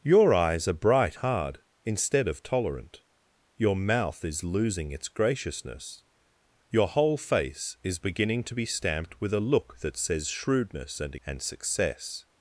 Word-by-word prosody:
Your 195 +8 +9
eyes 85 -1 +3
are 95 - +3
bright 80 - +4
hard, - - -2 0.2
instead 115 +5 +2
of - - -4
tolerant. 115 - -3 0.5
Your 105 -4 +3
mouth 105 0 0
is 80 0 -4
losing 90 -4 -1
its 70 - -6
graciousness. - - -3 0.7
Your - - +5
whole 150 +1 +3
face - - -1
is 95 -2 -3
beginning 110 +6 0
to 120 - -8
be 120 -2 -1
stamped 85 -4 -2
with 105 0 -2
a 105 - +3
look 105 - +1
that - - -5
says 75 -1 -1
shrewdness 130 - -2
and 70 -2 -6
and 70 -2 -8
success." - - -2
100 Hz, 150 wpm, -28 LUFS, 85-120 Hz, 0.7 s, Your